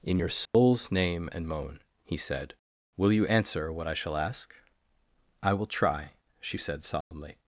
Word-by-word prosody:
In 90 Hz, -, +1 dB
your 85 Hz, -2 st, +1 dB
soul's 120 Hz, -1 st, +5 dB
name 85 Hz, -3 st, +1 dB
and 85 Hz, -1 st, -7 dB
moan," 75 Hz, -4 st, -7 dB, 0.2 s
he -, -, -5 dB
said," -, -, -3 dB, 0.4 s
will 100 Hz, +2 st, +4 dB
you 105 Hz, -1 st, +4 dB
answer 100 Hz, -7 st, +2 dB
what 80 Hz, 0 st, -7 dB
I 80 Hz, -, -1 dB
shall 75 Hz, -, -3 dB
ask?"" 75 Hz, 0 st, -3 dB, 0.9 s
I 100 Hz, 0 st, +3 dB
will 105 Hz, +2 st, -2 dB
try," -, -, 0 dB, 0.3 s
she -, -, -5 dB
said 70 Hz, +1 st, -2 dB
solemnly. 75 Hz, -2 st, -7 dB
85 Hz, 165 wpm, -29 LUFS, 80-105 Hz, 0.9 s, soul's